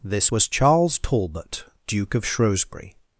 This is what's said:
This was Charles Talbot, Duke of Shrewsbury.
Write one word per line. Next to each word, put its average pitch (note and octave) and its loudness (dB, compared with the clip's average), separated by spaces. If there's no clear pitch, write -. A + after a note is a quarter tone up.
This G2+ 0
was A2 0
Charles D#3+ 2
Talbot, F2 -4
Duke G2+ -2
of A2+ -2
Shrewsbury. - 0